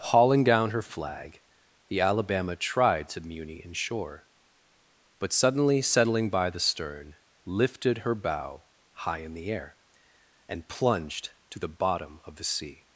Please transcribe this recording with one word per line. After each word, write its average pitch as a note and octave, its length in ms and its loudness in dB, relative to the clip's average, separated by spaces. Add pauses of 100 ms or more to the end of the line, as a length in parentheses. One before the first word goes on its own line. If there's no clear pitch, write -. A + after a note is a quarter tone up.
Hauling C3 380 6
down A2+ 280 4
her A2+ 100 -2
flag, D2 600 -10 (460)
the F#2+ 140 0
Alabama F#2+ 540 2
tried F#2 540 2
to - 120 -10
muni D#2+ 420 -12
in E2+ 100 -14
shore, E2+ 520 -8 (960)
but F#3+ 120 -2
suddenly, C#3 480 4
settling A2+ 520 2
by F#2 180 2
the E2+ 100 -8
stern, D2 580 -4 (280)
lifted A2+ 540 0
her A#2 160 -2
bow D2 480 -6 (420)
high E2 140 -2
in D#2+ 160 -12
the E2+ 160 -6
air D#2 240 -8 (760)
and E2+ 180 -10
plunged F#2 600 -2 (220)
to - 80 -14
the E2 100 -4
bottom D#2 560 -4
of D2+ 120 -18
the - 60 -12
sea. - 520 -6